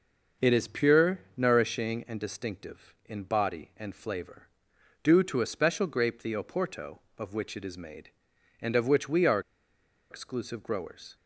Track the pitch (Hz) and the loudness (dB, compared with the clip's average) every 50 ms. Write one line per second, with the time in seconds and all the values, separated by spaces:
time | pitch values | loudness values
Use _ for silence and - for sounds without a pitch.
0 | _ _ _ _ _ _ _ _ 131 127 120 117 110 - - - 143 143 147 156 | _ _ _ _ _ _ _ _ 4 4 4 4 2 -2 -4 2 4 6 6 6
1 | 165 180 190 185 - _ _ - 123 123 120 120 113 - - - 113 113 113 117 | 6 4 0 -4 -10 _ _ 0 4 6 6 6 4 2 -2 -4 -2 -2 -4 -4
2 | 113 - 117 107 107 104 - - - 113 95 - - 82 78 - - - _ _ | -6 -8 -8 -6 -6 -8 -8 -6 -6 -6 -6 -8 -12 -16 -16 -16 -20 -20 _ _
3 | _ - 110 104 95 90 110 107 101 95 87 80 71 _ _ - 107 101 92 - | _ -10 -10 -10 -4 0 0 2 2 0 -2 -6 -14 _ _ -10 -10 -10 -10 -8
4 | - 110 101 90 82 - - - - _ _ _ _ _ _ _ _ _ _ _ | -6 -6 -6 -6 -6 -10 -14 -20 -20 _ _ _ _ _ _ _ _ _ _ _
5 | _ 156 165 185 180 - - 127 110 - - _ 151 165 - - 202 160 131 127 | _ 4 6 6 4 2 0 -2 -2 -2 0 _ 0 0 2 0 -4 -2 0 0
6 | 120 117 117 - - 110 110 104 95 - - 185 185 - - - 76 71 76 - | 0 0 -2 -6 -10 -6 -6 -6 -6 -6 -4 -4 -4 -4 -6 -12 -12 -12 -14 -16
7 | _ _ _ - 110 92 101 110 101 - - 104 95 95 87 92 87 78 76 78 | _ _ _ -12 -10 -6 -4 -6 -6 -4 -8 -10 -8 -10 -10 -10 -12 -12 -14 -16
8 | - - _ _ _ _ _ _ _ _ _ _ 117 117 117 120 117 127 143 135 | -18 -20 _ _ _ _ _ _ _ _ _ _ -4 0 0 2 4 4 2 2
9 | - - 147 175 180 143 110 101 - _ _ _ _ _ _ _ _ _ _ _ | 2 0 0 2 4 4 4 2 -2 _ _ _ _ _ _ _ _ _ _ _
10 | _ _ - - - - 127 123 107 - 120 107 - - 110 95 85 - - - | _ _ -18 -18 -12 -8 -6 -6 -6 -6 -10 -10 -6 -4 -4 -4 -4 -8 -14 -18
11 | - - - _ _ | -20 -20 -20 _ _